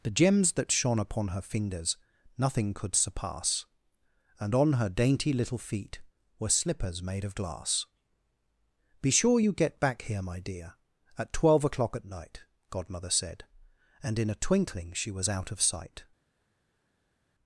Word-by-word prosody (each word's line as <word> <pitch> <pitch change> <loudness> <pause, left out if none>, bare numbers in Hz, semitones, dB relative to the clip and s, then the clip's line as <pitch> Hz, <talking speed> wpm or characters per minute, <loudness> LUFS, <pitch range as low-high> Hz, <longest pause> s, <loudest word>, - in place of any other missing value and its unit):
The 115 - -4
gems 185 - +6
that - - -2
shone 120 -4 +3
upon 105 0 -3
her 95 +2 -6
fingers 95 -5 -3 0.4
Nothing 120 -6 0
could 90 +1 -5
surpass; - - +1 0.7
And 105 +2 -2
on 145 +3 +5
her 120 -6 +1
dainty 130 +9 +2
little 120 -2 -2
feet 105 -1 -9 0.4
Were 110 - -4
slippers 95 - +1
made 95 +2 -6
of 100 -2 -8
glass. - - -2 1.2
"Be 135 - +1
sure 235 - +6
you 215 -3 +3
get 160 -2 0
back 135 -5 0
here, 100 -3 -5
my 90 0 -9
dear, 90 -3 -12 0.4
At - - -7
twelve 155 -2 +5
o'clock 125 -6 -1
at - - -8
night," 95 -5 -15 0.3
Godmother 90 -1 -8
said, - - +1 0.6
and 110 +1 -4
in 110 -2 0
a 105 - -10
twinkling 105 - -1
She 105 +3 -3
was 95 +1 -1
out 95 -4 -5
of - - -5
sight. - - +1
105 Hz, 155 wpm, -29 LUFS, 95-135 Hz, 1.2 s, gems